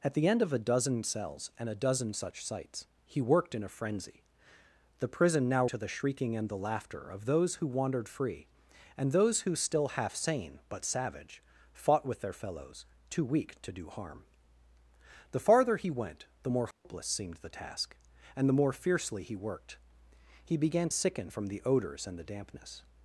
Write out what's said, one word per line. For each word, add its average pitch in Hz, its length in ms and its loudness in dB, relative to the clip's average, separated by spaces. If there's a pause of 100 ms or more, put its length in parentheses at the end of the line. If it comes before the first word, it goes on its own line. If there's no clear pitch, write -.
At 139 120 -2
the 156 120 6
end 226 140 4
of 185 100 2
a 127 80 2
dozen 120 440 2
cells 90 560 -6
and 117 100 -4
a 107 60 -4
dozen 127 400 0
such - 280 -8
sights, - 440 -10 (180)
he - 160 -2
worked 156 320 4
in 107 100 -4
a 98 60 -8
frenzy. - 540 -6 (720)
The 127 100 0
prison 156 400 4
now 127 200 4
to 120 100 -2
the 104 100 -6
shrieking 135 480 -2
and 110 140 -2
the 101 80 -4
laughter 104 520 -6
of 101 160 -12
those 165 320 2
who 165 100 -2
wandered 131 420 0
free, 98 400 -4 (480)
and 139 160 0
those 214 280 6
who, 180 140 0
still 147 340 0
half 110 240 -2
sane, 90 460 -4 (100)
but 98 140 -8
savage, 87 580 -6 (320)
fought - 320 4
with 123 140 -2
their 95 140 -4
fellows, 78 520 -10 (240)
too 160 160 0
weak 135 360 -2
to - 100 -10
do 90 180 -10
harm. - 360 -12 (1040)
The - 80 -2
farther 233 380 6
he 180 140 -2
went 110 340 -6 (180)
the 131 80 -2
more 123 160 2
hopeless - 400 -12
seemed 87 300 -6
the 80 120 -16
task - 460 -10 (400)
and 135 140 2
the 135 100 6
more 139 140 4
fiercely 143 500 -2
he 110 140 -8
worked. 98 400 -10 (680)
He 165 120 0
began 160 340 2
sicken - 380 -2
from 104 180 -4
the 98 160 -6
odors 104 440 2
and 90 120 -8
the 80 60 -10
dampness. - 580 -12 (220)